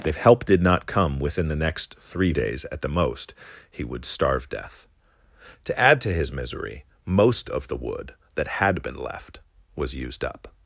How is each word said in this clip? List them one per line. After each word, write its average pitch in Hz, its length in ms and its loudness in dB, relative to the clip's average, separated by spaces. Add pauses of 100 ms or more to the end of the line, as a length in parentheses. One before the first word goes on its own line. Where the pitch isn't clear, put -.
If 80 120 0
help - 300 6
did 92 180 4
not 90 240 4
come 73 320 0
within 76 280 -2
the 76 80 -2
next 78 440 -2
three 90 340 0
days 58 380 -2
at 67 100 -8
the 67 80 -4
most, 69 460 -2 (340)
he - 140 -8
would 60 200 -6
starve 67 460 0
death. - 380 -12 (800)
To - 140 -4
add 135 220 6
to 101 120 0
his 73 180 0
misery, 62 540 -8 (200)
most 101 440 4
of - 180 -4
the - 80 -6
wood 60 400 -8 (200)
that - 120 -2
had 98 340 0
been 64 140 -8
left - 460 -10 (340)
was 65 180 -4
used 64 300 -8
up. - 280 -10 (140)